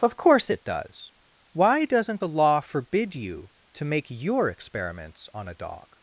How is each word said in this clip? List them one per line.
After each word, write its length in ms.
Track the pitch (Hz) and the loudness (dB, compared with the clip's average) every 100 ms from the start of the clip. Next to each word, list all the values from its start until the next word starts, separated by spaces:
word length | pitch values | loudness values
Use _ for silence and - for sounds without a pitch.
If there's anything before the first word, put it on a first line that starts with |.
"Of 140 | 233 - | 2 4
course 320 | 349 269 - | 6 6 4
it 160 | 104 | -4
does!" 460 | - 80 - - - _ _ _ _ | -4 -6 -8 -18 -20 _ _ _ _
"Why 320 | 160 202 285 | 2 4 4
doesn't 360 | 302 240 220 208 | 2 0 0 -6
the 100 | 180 | -4
Law 320 | 156 151 147 | 2 4 4
forbid 560 | - 147 123 190 226 143 | 0 -6 -2 -2 -2 -6
you 320 | 98 78 95 _ _ | -8 -10 -14 _ _
to 100 | - | -8
make 260 | 147 151 - | -2 -2 -4
your 400 | 117 151 262 151 | -6 -2 0 0
experiments 800 | 87 - 107 90 85 78 - - | -2 -10 -6 -6 -8 -14 -16 -16
on 140 | 107 95 | -12 -12
a 60 | |
dog?" 420 | 85 85 85 - _ | -10 -12 -12 -18 _